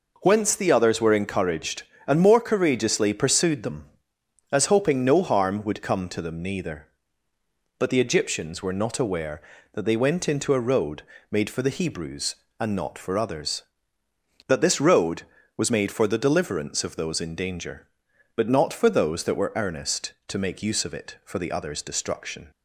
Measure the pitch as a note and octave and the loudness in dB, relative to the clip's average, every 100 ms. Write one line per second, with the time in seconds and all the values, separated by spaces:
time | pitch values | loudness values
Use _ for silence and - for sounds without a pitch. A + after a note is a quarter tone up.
0 | _ _ F3+ A3 G#3 - F#3 B2 A2+ G#2+ | _ _ 4 4 2 0 4 6 6 4
1 | A2 G#2+ G#2 A2 F2+ E2 - - - _ | 4 4 2 0 0 0 -4 -10 -14 _
2 | - D3 F#3+ A#3 A3+ G#3 E3+ A#2 G#2+ - | 0 4 6 6 4 2 2 2 0 2
3 | G#2 G#2 C3+ - F3 C#3 A#2 D2+ - _ | 0 2 0 2 2 0 -6 -10 -16 _
4 | _ _ _ _ _ C#3 - G3+ G3+ C3 | _ _ _ _ _ 0 4 4 4 2
5 | B2+ D#3+ F3 G#2 F#2+ G#2 G#2+ G2 - G2+ | 4 4 4 2 2 0 -4 -4 -2 -2
6 | F#2 - E2 E2 F#2 G2 E2 D2+ - _ | -2 -6 -8 -6 -6 -4 -6 -10 -16 _
7 | _ _ _ _ _ _ _ _ B2+ B2+ | _ _ _ _ _ _ _ _ 0 2
8 | A#2+ F3 - - D#2+ E2+ F#2+ F#2+ A2+ - | 2 0 0 -6 -8 -6 -6 -2 -4 -2
9 | A#2 F2 D#2 D2+ - - _ - G2+ A2+ | -2 -2 -6 -10 -16 -20 _ -6 -2 2
10 | C3+ F3+ - C#3+ - C3 A#2 C3 D2+ D2+ | 2 0 -2 -2 0 0 2 0 0 -8
11 | - - _ G#2 G#2 - C3 - E3+ F#2 | -16 -20 _ -2 -2 -2 -2 -2 -6 -6
12 | D2 C#2+ - - _ _ A2+ G2 D2+ - | -10 -8 -8 -8 _ _ -4 -2 -4 -8
13 | - G2 A2 D#2 C#2+ - _ _ _ _ | -4 -2 -2 -6 -8 -8 _ _ _ _
14 | _ _ _ _ - C3 D#3+ - D3+ D3+ | _ _ _ _ 0 2 2 4 4 6
15 | E2 E2 - _ _ - A2 A2 G2+ - | 4 -4 -12 _ _ -4 0 2 0 0
16 | G#2+ A2 C#3 D#3+ F3 F2 D2 - F#2 - | 0 2 2 2 0 -6 -6 -6 -6 -6
17 | D#2+ D#2+ E2 E2 F#2 F2+ D2 C2+ _ _ | -6 -4 -6 -6 -6 -6 -10 -14 _ _
18 | _ _ _ - A2+ C3+ D#3+ - A#3 E3+ | _ _ _ -2 2 2 2 2 2 2
19 | D#2+ E2 - D2+ G2 A2 G2 D2+ C#2 - | 0 -2 -4 -2 -2 -2 -6 -6 -6 -6
20 | - _ - G#2 F#2+ E2 G#2 G#2+ E2+ - | -8 _ -10 -4 -4 -4 -4 -4 -6 -10
21 | - - - F#2+ E2+ F2 D#2 D2+ - - | -14 -20 -10 -6 -4 -6 -6 -10 -8 -8
22 | - - - - D2 _ | -6 -8 -8 -14 -18 _